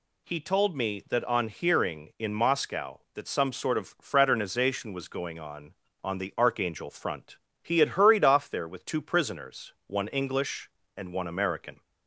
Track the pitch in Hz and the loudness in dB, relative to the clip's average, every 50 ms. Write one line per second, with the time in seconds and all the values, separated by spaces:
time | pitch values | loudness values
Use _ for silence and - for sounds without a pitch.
0 | _ _ _ _ _ - 175 160 - - 190 196 202 202 165 139 120 107 104 98 | _ _ _ _ _ -8 -8 -8 -2 0 2 2 2 2 0 0 -2 -2 -2 -6
1 | - _ 123 120 - - 120 120 117 110 - - 170 175 175 143 107 90 80 78 | -4 _ -2 -2 0 0 0 0 0 -2 -6 -2 0 2 2 2 2 0 -2 -6
2 | 76 - _ _ 113 104 104 107 117 127 139 - - - - 82 71 67 69 - | -12 -18 _ _ -4 -4 0 2 4 2 2 2 -2 -6 -6 -6 -6 -8 -12 -16
3 | _ _ _ 107 104 - - 143 139 135 123 - - 135 123 110 95 - - _ | _ _ _ -12 -10 -4 -2 0 0 0 -2 -2 -2 0 0 0 -2 -6 -18 _
4 | - - - 139 139 135 127 113 104 95 - 120 127 135 127 - - 110 95 90 | -10 0 4 4 6 6 4 0 0 -2 0 0 0 0 0 -4 -10 -8 -8 -8
5 | 85 - - 95 87 85 82 82 80 73 73 73 73 82 92 _ _ _ _ _ | -10 -8 -8 -6 -6 -6 -8 -8 -10 -10 -12 -12 -14 -18 -20 _ _ _ _ _
6 | - 95 95 92 95 87 _ - 120 120 - - 95 87 82 - 80 73 - - | -6 -6 -4 -4 -6 -6 _ 2 2 2 2 0 -4 -4 -4 -6 -10 -12 -12 -8
7 | - - 76 69 - - - _ _ _ _ _ _ - 170 165 151 127 107 175 | -6 -6 -6 -6 -10 -20 -20 _ _ _ _ _ _ -2 4 4 4 4 4 6
8 | 202 214 226 202 151 135 139 143 - - - 90 85 82 90 90 _ - - 156 | 6 6 8 8 6 6 6 4 2 -2 -6 -6 -4 -6 -10 -12 _ -4 -4 -4
9 | - - - 175 151 110 92 76 67 65 - - - - _ _ _ - - 101 | -2 2 0 0 0 0 -6 -10 -10 -14 -14 -16 -18 -18 _ _ _ -4 -2 -2
10 | 98 113 - 139 139 131 131 135 139 - - - - _ _ _ _ _ _ - | -2 -2 -2 -2 -2 0 0 0 0 0 -6 -10 -12 _ _ _ _ _ _ -12
11 | 95 90 87 92 90 85 85 92 101 92 82 73 - - 69 _ _ _ _ _ | -10 -4 -4 -4 -4 -2 0 0 2 0 0 -2 -6 -14 -16 _ _ _ _ _
12 | _ | _